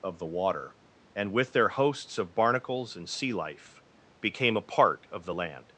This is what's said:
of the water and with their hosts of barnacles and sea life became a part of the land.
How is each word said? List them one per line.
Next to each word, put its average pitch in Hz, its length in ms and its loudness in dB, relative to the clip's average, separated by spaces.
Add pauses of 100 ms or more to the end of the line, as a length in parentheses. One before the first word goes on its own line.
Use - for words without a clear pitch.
of 87 160 -8
the 87 60 -6
water 85 500 -2 (400)
and 101 160 -2
with 120 220 0
their 113 160 6
hosts - 480 -2
of 90 180 -4
barnacles 123 600 0
and 85 140 -12
sea 131 240 -4
life 78 480 -8 (400)
became 113 340 0
a 104 60 2
part - 500 2
of 92 140 -10
the 90 80 -6
land. 80 340 -6 (120)